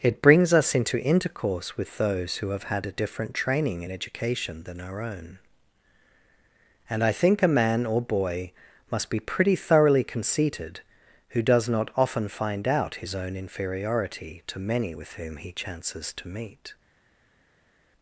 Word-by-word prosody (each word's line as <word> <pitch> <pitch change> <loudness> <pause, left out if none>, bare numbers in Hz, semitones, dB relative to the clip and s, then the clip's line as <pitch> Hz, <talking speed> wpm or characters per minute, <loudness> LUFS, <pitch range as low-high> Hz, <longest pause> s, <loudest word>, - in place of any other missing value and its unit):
It 125 - +2
brings 160 +4 +9
us 165 -4 +6
into 125 -2 +1
intercourse 130 - -1
with - - -7
those 95 -4 -1
who 100 - -5
have 100 0 -4
had 100 -1 -3
a - - -6
different 105 +3 -5
training 130 - -1
and 90 - -9
education 95 -3 -5
than 90 0 -12
our 95 +3 -9
own; 95 -5 -9 1.5
and 110 -1 -2
I 110 - +5
think 185 - +3
a 180 - +7
man 115 -4 +3
or 115 +1 +1
boy 90 -5 -3 0.4
must - - -2
be 110 - -1
pretty 185 - +2
thoroughly 150 -7 +6
conceited 115 - -2 0.5
who 115 - 0
does 120 -1 +4
not 110 -2 -1
often 125 -5 +1
find 100 -1 -4
out - - -1
his 90 - -6
own 95 -1 -6
inferiority 95 +4 -5
to 95 - -7
many 110 -4 -2
with 75 0 -13
whom 80 -2 -10
he 90 - -12
chances 90 -1 -6
to - - -11
meet. 105 +2 -11
110 Hz, 155 wpm, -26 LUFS, 95-125 Hz, 1.5 s, brings